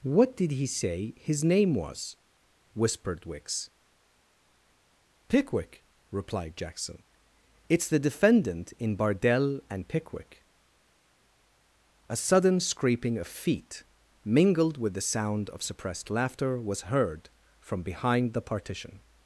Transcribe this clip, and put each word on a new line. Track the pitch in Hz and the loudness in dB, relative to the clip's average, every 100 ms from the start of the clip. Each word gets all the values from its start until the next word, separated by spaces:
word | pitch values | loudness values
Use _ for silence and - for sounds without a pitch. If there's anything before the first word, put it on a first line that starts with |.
'What | 131 160 254 | 2 4 4
did | 254 175 | 2 -2
he | 135 | 0
say | 135 - 101 87 107 | -4 -2 -4 -2 -6
his | - - 151 | -8 -4 0
name | 160 185 196 | 2 4 4
was?' | 123 73 - - - _ _ _ _ _ | 2 -2 -10 -14 -16 _ _ _ _ _
whispered | 104 110 - 98 82 | 0 0 0 -6 -8
Wicks. | 82 76 - - - _ _ _ _ _ _ _ _ _ _ _ _ _ _ _ _ | -10 -12 -8 -8 -8 _ _ _ _ _ _ _ _ _ _ _ _ _ _ _ _
'Pickwick,' | - 139 107 82 - _ _ _ | 2 2 -4 -4 -18 _ _ _
replied | 98 - 107 82 85 | -8 -4 -6 -6 -8
Jackson; | 85 - - - _ _ _ _ _ _ _ | -10 -8 -12 -12 _ _ _ _ _ _ _
'it's | 170 - | 0 2
the | 151 | 2
defendant | 139 - 208 233 120 85 87 - | 2 4 6 6 4 -4 -10 -4
in | 113 | -4
Bardell | 104 107 101 120 123 139 135 _ | 0 0 2 2 4 2 -2 _
and | 98 87 | -10 -4
Pickwick.' | 160 - - - - _ _ _ _ _ _ _ _ _ _ _ _ _ _ _ _ _ | -6 -6 -14 -14 -20 _ _ _ _ _ _ _ _ _ _ _ _ _ _ _ _ _
A | |
sudden | 117 - 185 185 185 | -6 2 4 6 2
scraping | 175 - 127 120 120 113 | 0 0 2 2 0 -4
of | 85 | -6
feet, | - - 110 - - - _ _ _ | -4 -2 -2 -4 -18 -18 _ _ _
mingled | 104 123 190 165 160 139 | 2 4 6 4 2 0
with | 110 | -2
the | 92 | -2
sound | - 113 107 107 101 | -2 -2 0 -2 -4
of | - | -8
suppressed | - - 95 90 - | -10 -8 -8 -8 -4
laughter, | 107 127 - 135 127 | -2 -2 -2 -4 -2
was | 107 98 92 | -4 -6 -2
heard | 135 107 78 - _ _ _ | 0 0 -4 -16 _ _ _
from | - 95 | -6 -6
behind | 87 85 127 123 123 | -4 -2 0 2 2
the | 120 | -2
partition. | - 107 - - - 98 _ _ | -4 -6 -6 -12 -12 -18 _ _